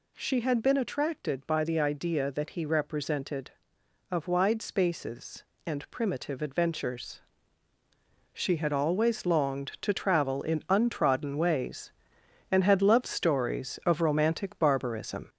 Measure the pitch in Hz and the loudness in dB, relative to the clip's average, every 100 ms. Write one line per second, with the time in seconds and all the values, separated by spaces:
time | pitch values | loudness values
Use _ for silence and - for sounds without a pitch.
0 | _ - - 254 240 240 262 277 247 - | _ -12 -2 -2 2 2 2 2 0 0
1 | 302 311 - 135 - 156 156 160 147 147 | -2 -2 -4 -4 0 0 2 2 0 0
2 | 175 160 139 135 147 - 151 156 - 151 | -2 0 -2 -2 -4 -4 0 0 0 -4
3 | 143 147 139 139 135 _ _ _ _ _ | -2 -4 -2 -6 -8 _ _ _ _ _
4 | _ 175 180 175 196 220 - - 180 170 | _ -6 0 0 2 0 -2 0 0 0
5 | - 117 - - _ _ - 147 - - | -8 -10 -12 -18 _ _ -6 -6 -6 -4
6 | 226 135 - 135 151 170 170 160 127 123 | -2 -2 -6 -4 -2 0 0 0 -6 -6
7 | - - _ _ _ _ _ _ _ _ | -12 -18 _ _ _ _ _ _ _ _
8 | _ _ _ - - 160 151 143 147 185 | _ _ _ -8 -2 0 0 0 0 2
9 | 233 226 175 165 139 139 139 - - 190 | 0 0 0 2 2 -2 -8 -6 -4 -2
10 | - 170 131 135 - 160 - 202 233 - | 2 2 2 -2 -2 -2 2 2 2 2
11 | 151 131 147 143 175 147 123 - - _ | 2 2 0 0 0 0 -2 -8 -16 _
12 | _ _ _ _ _ 190 185 190 196 240 | _ _ _ _ _ 2 4 6 6 4
13 | - - 170 139 120 120 131 - - 160 | 2 -2 0 2 0 -2 -6 -4 0 2
14 | 160 151 151 160 190 - 151 135 127 110 | 2 4 2 0 -6 0 2 2 0 -4
15 | 110 98 - | -6 -8 -8